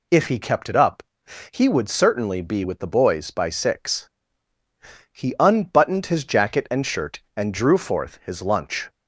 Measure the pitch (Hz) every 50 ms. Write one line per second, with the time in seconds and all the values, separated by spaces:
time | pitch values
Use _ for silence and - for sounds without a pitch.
0 | _ _ 175 160 - - 135 107 - - 127 - - - - 147 139 92 - -
1 | - _ _ _ _ - - - - - - - 247 269 202 131 104 - - -
2 | 180 214 - 120 113 101 92 92 87 85 110 101 92 90 90 _ 101 87 - 117
3 | 131 110 85 78 76 - - - 87 85 85 - - 123 - - _ - - -
4 | - _ _ _ _ _ _ _ _ _ _ _ _ _ _ _ _ - - -
5 | _ _ _ - - 127 120 - 156 190 220 220 185 - - 147 156 - 185 190
6 | 185 - 170 160 135 - - 107 101 101 - 143 - - 123 135 139 - - 90
7 | 78 71 - - _ _ _ 107 104 104 98 95 113 139 180 180 - - 98 80
8 | 67 - - _ _ - 92 87 92 95 104 92 69 - - - - - _ _
9 | _